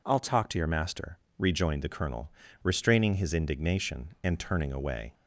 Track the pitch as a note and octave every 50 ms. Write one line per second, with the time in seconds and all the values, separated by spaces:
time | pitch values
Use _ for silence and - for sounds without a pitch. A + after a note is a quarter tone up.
0 | _ - C3+ C3+ - - B2+ A#2 G#2+ - - F2 E2 D#2 E2 D#2 D#2 - - -
1 | - - - _ _ _ _ - F#2 F#2 E2+ D#2+ F2+ D#2+ D2+ C#2+ C#2+ D#2 - -
2 | E2 C#2+ A#1+ A#1 B1+ - - - - - - _ - F#2 F2+ - - A#2 A#2 A2+
3 | A2 G#2+ G2 F#2+ G2 D2+ E2 E2 D#2 D2+ D2+ C#2 D#2 E2+ F#2 F#2+ - - - C2
4 | B1+ E2 - _ - F2+ E2+ E2 - - F#2+ F2 D#2 C#2 C2+ C2+ C#2 C#2+ B1+ A1
5 | A1 B1 _ _ _